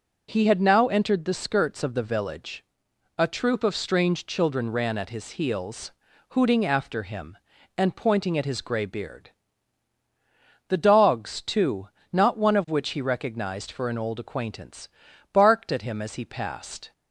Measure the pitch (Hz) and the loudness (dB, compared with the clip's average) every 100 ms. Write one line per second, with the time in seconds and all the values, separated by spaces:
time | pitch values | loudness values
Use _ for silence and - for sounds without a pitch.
0 | _ _ - 220 214 190 190 202 247 208 | _ _ -4 0 4 4 6 6 4 2
1 | 208 196 156 180 - 208 160 - 143 120 | 2 0 0 -6 0 0 0 -2 -4 -2
2 | 110 110 98 80 - - _ _ _ _ | -2 -2 -4 -8 -14 -16 _ _ _ _
3 | _ - 165 - 247 247 214 - - 180 | _ -2 -2 0 0 2 0 -2 0 2
4 | 175 175 - - 165 131 117 117 117 107 | 2 0 -4 0 0 0 -2 -2 -2 -2
5 | 95 113 - - 143 104 92 - - _ | -6 -10 -10 -6 -2 -2 -6 -12 -16 _
6 | _ _ _ 254 240 233 180 139 - 113 | _ _ _ 0 4 2 2 -2 -2 -10
7 | 95 101 78 107 _ _ _ - 190 - | -8 -10 -12 -18 _ _ _ 0 0 2
8 | 233 208 190 160 139 123 - 117 101 107 | 2 2 2 -2 -2 -6 -2 -2 -2 -6
9 | 87 - - _ _ _ _ _ _ _ | -8 -12 -20 _ _ _ _ _ _ _
10 | _ _ _ _ _ _ _ 180 202 214 | _ _ _ _ _ _ _ 2 6 8
11 | 196 120 107 - - 220 165 98 104 _ | 6 4 -4 -10 -4 0 0 -2 -8 _
12 | _ 180 214 214 214 208 165 151 - 151 | _ 2 2 4 2 2 0 -4 -2 -4
13 | 131 123 131 113 98 98 - - 123 117 | -2 -2 -4 -6 -6 -6 -10 -6 -4 -4
14 | 113 107 95 135 113 - 85 - - _ | -4 -6 -8 -6 -6 -10 -18 -18 -20 _
15 | - - _ 196 202 220 - 131 117 107 | -20 -20 _ 6 6 4 -2 -6 -4 -6
16 | 107 - 117 - 98 65 - - - _ | -8 -8 -10 -6 -6 -8 -14 -16 -18 _
17 | _ | _